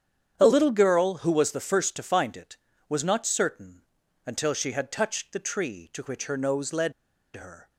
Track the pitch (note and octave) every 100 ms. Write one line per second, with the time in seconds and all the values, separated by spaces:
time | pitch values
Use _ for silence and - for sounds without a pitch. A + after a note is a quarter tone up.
0 | _ _ _ _ G3+ C4+ D4+ G#3 G3 F3
1 | F#3 F3 E3+ D#3 C#3+ C3+ - F#3+ - -
2 | - F3+ B2+ F#2 E2+ - _ _ _ D3
3 | E3 A3+ - - F3 - F#2+ F2+ _ _
4 | _ _ - A#2 D3+ C3+ C#3+ B2+ C3+ -
5 | G#3+ - - F#3+ - - D#3 F#2+ E2 -
6 | C#3 B2+ - C#3 C3+ C#3 C#3+ D#3+ E3 -
7 | _ _ _ - F#2 E2 -